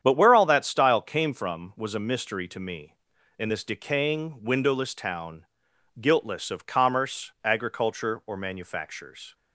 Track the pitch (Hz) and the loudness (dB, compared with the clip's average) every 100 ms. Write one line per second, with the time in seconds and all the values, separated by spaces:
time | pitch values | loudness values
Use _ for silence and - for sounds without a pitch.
0 | 131 135 214 240 175 143 - - 135 113 | 4 6 8 8 6 4 2 4 4 4
1 | - 151 160 127 95 85 90 104 110 107 | 2 -2 -2 -2 -6 -6 -10 -8 -6 -4
2 | 107 127 - 98 90 98 92 85 73 _ | -4 -6 -6 -8 -8 -10 -10 -10 -14 _
3 | _ _ _ - 110 110 - 104 - 143 | _ _ _ -8 -4 -4 -4 -10 -4 -2
4 | 147 156 160 139 107 131 139 131 131 - | 0 -2 -6 -8 -2 0 2 0 -4 -6
5 | 101 85 82 80 _ _ _ _ _ - | -6 -6 -10 -16 _ _ _ _ _ -4
6 | 127 160 110 92 - 98 - 131 127 127 | 2 2 0 -8 -6 -10 -2 2 2 2
7 | 131 - - _ 107 110 117 - 113 - | -4 -8 -14 _ -2 -2 -2 -2 -2 -2
8 | 113 110 - 98 95 92 87 85 78 - | -6 -6 -8 -8 -6 -8 -10 -10 -10 -14
9 | 67 - - _ _ | -18 -18 -20 _ _